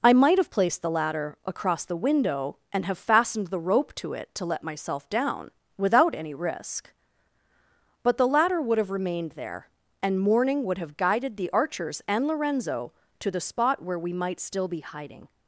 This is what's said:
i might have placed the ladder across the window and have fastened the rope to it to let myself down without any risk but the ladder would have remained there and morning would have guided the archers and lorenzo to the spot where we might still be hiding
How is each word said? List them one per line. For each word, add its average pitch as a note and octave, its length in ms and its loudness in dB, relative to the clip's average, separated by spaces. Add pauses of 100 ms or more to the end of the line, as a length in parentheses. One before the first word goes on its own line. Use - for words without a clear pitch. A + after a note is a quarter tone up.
i A#3+ 100 10
might C#4+ 260 6
have - 120 0
placed F3+ 300 0
the E3 100 -2
ladder D#3 540 -4
across F3+ 400 -4
the F3 120 -4
window E3+ 600 0 (160)
and F#3+ 140 -2
have F#3 120 -4
fastened A3 500 2
the F3 120 -4
rope G3+ 360 0
to C#3+ 180 -8
it - 220 -10
to F3+ 100 -6
let E3+ 180 -4
myself D3+ 460 -8
down G3 400 -2 (260)
without A#3 400 4
any D#3 180 -8
risk - 600 -8 (1080)
but A#3+ 140 2
the B3+ 100 4
ladder D#4+ 360 2
would A3+ 160 2
have G3+ 120 -2
remained F3 420 -2
there G2 360 -10 (340)
and F#3+ 160 0
morning B3 460 2
would F#3 140 -2
have D#3 200 -8
guided G#3+ 400 0
the F3+ 140 -4
archers F#3 560 -2
and A#3+ 220 0
lorenzo C4 640 -2 (260)
to - 100 -4
the F3 120 -2
spot - 420 -2
where F3 160 -6
we F3 140 -4
might F3+ 260 -4
still F#3 300 -4
be E3 100 -6
hiding D3 480 -14 (200)